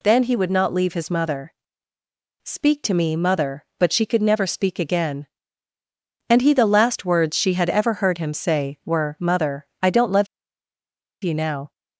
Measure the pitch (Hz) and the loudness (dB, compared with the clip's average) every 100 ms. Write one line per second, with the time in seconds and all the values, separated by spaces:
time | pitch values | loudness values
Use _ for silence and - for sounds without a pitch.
0 | 202 240 240 240 180 190 190 175 185 180 | 4 2 2 0 0 0 0 0 -2 -4
1 | 165 170 165 139 135 _ _ _ _ _ | -4 -4 -2 -6 -10 _ _ _ _ _
2 | _ _ _ _ - - 294 294 - 175 | _ _ _ _ -16 -2 0 0 -2 0
3 | 165 160 180 185 139 135 _ _ 135 - | 0 0 0 0 -2 -6 _ _ 0 0
4 | 220 220 214 214 190 - 190 - 147 175 | 0 2 2 0 -2 -2 -4 -4 -4 -2
5 | 160 139 143 _ _ _ _ _ _ _ | -2 -6 -12 _ _ _ _ _ _ _
6 | _ _ _ 240 262 269 214 202 240 - | _ _ _ 4 4 4 4 4 2 -2
7 | 180 170 160 - 190 180 175 208 220 202 | 0 0 0 0 -2 0 0 0 0 0
8 | 196 175 156 151 - 151 139 143 - 160 | -2 -2 -4 -4 -2 -2 -2 -8 -4 -2
9 | 151 147 175 180 151 139 _ _ 185 226 | -2 -2 -2 0 -2 -4 _ _ 0 2
10 | 240 196 202 _ _ _ _ _ _ _ | 2 0 0 _ _ _ _ _ _ _
11 | _ _ 185 156 156 143 143 _ _ | _ _ -4 -2 -4 -6 -10 _ _